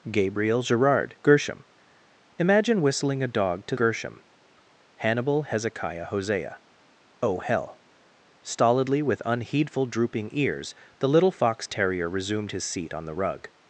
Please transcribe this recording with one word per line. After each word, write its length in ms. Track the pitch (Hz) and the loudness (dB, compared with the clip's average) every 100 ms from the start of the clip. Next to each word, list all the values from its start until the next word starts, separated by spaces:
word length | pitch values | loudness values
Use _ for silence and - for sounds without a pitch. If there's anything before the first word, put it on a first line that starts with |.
| 120 | -2
Gabriel 540 | 104 95 101 107 117 | 0 0 0 0 0
Gerard 520 | 120 117 139 127 64 - | 2 4 4 4 0 0
Gershom 420 | - 147 - - - _ _ _ _ _ _ - | 6 6 4 -10 -20 _ _ _ _ _ _ 0
(Imagine 420 | 175 208 220 214 | 4 4 4 2
whistling 400 | 143 131 143 135 | 2 2 -2 0
a 60 | 127 | -2
dog 400 | 117 95 90 - | 0 0 0 -4
to 80 | 123 | 0
Gershom!) 480 | 113 110 - 55 _ _ _ _ _ _ _ _ | 0 0 -10 -14 _ _ _ _ _ _ _ _
Hannibal 480 | 110 113 131 147 | -2 0 0 -2
Hezekiah 640 | 143 113 110 - 85 85 85 | -2 -4 -4 -6 -8 -8 -6
Hosea 540 | 101 95 98 73 - _ _ _ _ _ _ | -6 -2 -4 -4 -14 _ _ _ _ _ _
(Oh, 160 | 117 90 | -2 -2
Hell!)" 420 | - 110 - - _ _ _ _ _ _ | -2 -4 -4 -16 _ _ _ _ _ _
Stolidly 600 | - - 117 127 131 143 | -16 0 2 2 0 0
with 180 | 143 101 | 0 -2
unheedful, 600 | 113 120 113 143 151 135 131 | -2 -4 -2 -2 0 -2 -2
drooping 420 | 113 117 117 107 | 0 -2 -2 -6
ears 420 | 143 127 71 71 - - _ | -2 -2 -2 -10 -16 -20 _
the 100 | 135 | 2
little 220 | 156 185 | 4 4
fox 380 | - 120 113 - | 2 0 0 -8
terrier 420 | - 95 92 85 | -2 0 0 -2
resumed 400 | 95 95 107 104 | -4 -2 -4 -4
his 140 | 98 | -8
seat 320 | - - 80 78 | -6 -8 -8 -8
on 100 | 80 | -8
the 80 | |
rug. 380 | 78 95 67 - _ | -4 -4 -4 -14 _